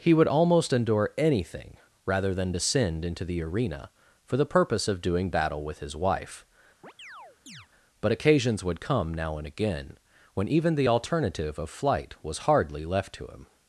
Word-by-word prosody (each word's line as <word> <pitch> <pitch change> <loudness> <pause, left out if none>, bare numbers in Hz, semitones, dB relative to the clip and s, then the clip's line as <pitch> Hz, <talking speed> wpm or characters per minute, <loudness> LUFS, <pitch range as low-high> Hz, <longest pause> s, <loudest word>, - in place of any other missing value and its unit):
He 170 -1 +6
would 160 0 +7
almost 165 0 +4
endure 110 -4 +2
anything 140 - -1 0.3
rather 95 0 +1
than 90 -1 -3
descend 85 -2 +1
into 85 +2 -6
the 85 -1 -4
arena 105 +9 -4 0.3
for 125 - -2
the 145 - +3
purpose 155 - +2
of 95 -5 -2
doing 90 0 -1
battle 75 -1 -1
with 75 - -9
his 75 -1 -10
wife, - - -3 1.5
but 105 +1 +2
occasions 125 -7 +3
would 85 -2 -3
come 80 - -1
now 80 -1 -5
and 75 0 -9
again 80 -2 -5 0.3
when 95 +2 -2
even 165 +3 +3
the 135 -4 +3
alternative 115 - 0
of - - -7
flight - - -2
was - - -7
hardly 75 +1 +2
left 95 +3 -2
to - - -12
him. - - -20
95 Hz, 165 wpm, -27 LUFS, 80-130 Hz, 1.5 s, would